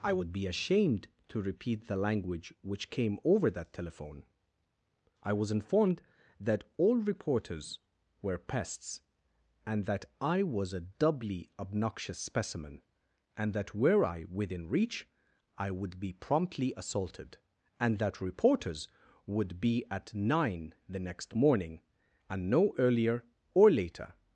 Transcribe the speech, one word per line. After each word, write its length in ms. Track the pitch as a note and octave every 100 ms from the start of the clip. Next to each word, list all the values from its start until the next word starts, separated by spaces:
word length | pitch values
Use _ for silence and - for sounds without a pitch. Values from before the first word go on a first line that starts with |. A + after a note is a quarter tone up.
I 100 | G#2+
would 180 | F#2+ E2+
be 160 | F#2+ F#2+
ashamed 600 | F2 - G3 G3 G#2+ - _ _
to 120 | A2+
repeat 460 | G2 F#2+ B2 A2 A2
the 80 |
language 580 | G2 G2+ G#2+ F2+ F2 - -
which 280 | F#2+ G2 -
came 300 | - A2+ G2+
over 260 | D3+ G#3 C#3+
that 200 | F2+ E2
telephone. 520 | - F2 - D2+ C#2+ - _ _ _ _ _ _ _ _ _
I 100 | G2+
was 180 | G#2 G#2+
informed 500 | A2 - G3 G3+ E3+ _ _ _ _
that 240 | G#2+ G#2+ - -
all 180 | F#3
reporters 840 | B3 G#3 - - A#2+ - E2 - - _ _ _ _
were 180 | G2 F2
pests 600 | - C3 F2 - - - _ _ _ _ _ _
and 200 | A2 G#2+
that 200 | G2+ G2+ - _
I 220 | C#3+ F3+
was 320 | G3 G#2+ F#2+
a 140 | F#2 F2
doubly 640 | _ D3+ D3 A2 F#2 - -
obnoxious 580 | G2 G#2 A2+ - - E2+
specimen 640 | - A#2+ G#2+ E2+ D2+ C#2+ _ _ _ _ _ -
and 160 | G#2+
that 220 | G2+ G2
were 280 | G#2 C#3 G#3
I 220 | G#2+ E2+ E2
within 380 | F#2 G2 F2+ D#2+
reach 400 | C#3+ A#3 - - _ _ _ _ -
I 120 | G2
would 300 | F#2 F#2+ F2+
be 140 | G2
promptly 600 | F2+ - D3 F3+ - B2+
assaulted 640 | - - G#2+ F#2 - C#2+ - _ _ _ _
and 200 | A#2 G#2+
that 220 | G#2+ -
reporters 680 | F#2 - A#3+ - F#2 D#2 - _ _ _ -
would 340 | G#2 G2 F2
be 240 | A#2+ A#2 -
at 220 | G2 -
nine 580 | G#2 G#2 D#3+ C#3+ E2+ D#2+ - -
the 100 | F#2
next 360 | F2+ F2 -
morning 460 | A2+ D3 A2+ E2 D#2+ _ _ _ _ _
and 200 | F#2+ F2+
no 240 | C3+ G3 -
earlier 440 | B2+ A#2+ A2+ A#2 - _ _
or 160 | F3+ G#3+
later. 440 | C#3 F2 - - - _